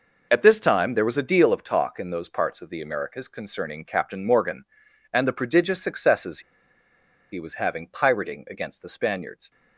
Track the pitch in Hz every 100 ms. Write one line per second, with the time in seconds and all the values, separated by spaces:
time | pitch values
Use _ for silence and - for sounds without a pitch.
0 | _ _ _ 123 214 214 160 98 104 113
1 | 110 127 131 185 151 85 - 95 65 -
2 | 92 85 85 - 78 - 82 85 76 73
3 | 71 131 131 - 101 - 80 76 80 95
4 | - 98 101 123 95 - _ _ _ _
5 | _ 120 131 123 123 165 175 185 185 -
6 | 147 113 90 80 - _ _ _ _ _
7 | _ _ _ 95 80 - 101 82 85 -
8 | 139 110 87 71 - 101 80 - 90 -
9 | 117 95 78 - - _ _